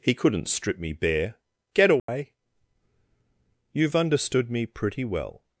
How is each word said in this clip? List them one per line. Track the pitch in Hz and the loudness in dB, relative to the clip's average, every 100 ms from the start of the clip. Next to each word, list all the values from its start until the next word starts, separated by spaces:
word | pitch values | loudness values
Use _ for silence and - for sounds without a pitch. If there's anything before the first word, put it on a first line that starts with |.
He | - | 0
couldn't | 123 160 98 - | 2 2 0 -2
strip | - - 92 | -2 -2 -4
me | 82 | -6
bare | 76 85 80 92 - _ _ _ | -2 0 0 -2 -8 _ _ _
get | - 190 | 2 4
away! | 143 - 131 143 _ _ _ _ _ _ _ _ _ _ _ _ _ _ | 4 0 -8 -10 _ _ _ _ _ _ _ _ _ _ _ _ _ _
You've | 143 156 | -2 0
understood | 165 165 147 - 131 117 | 2 2 0 2 0 0
me | 120 | -4
pretty | 113 - 107 - | -4 -4 -4 -4
well. | 123 85 53 50 _ _ | -4 -4 -6 -12 _ _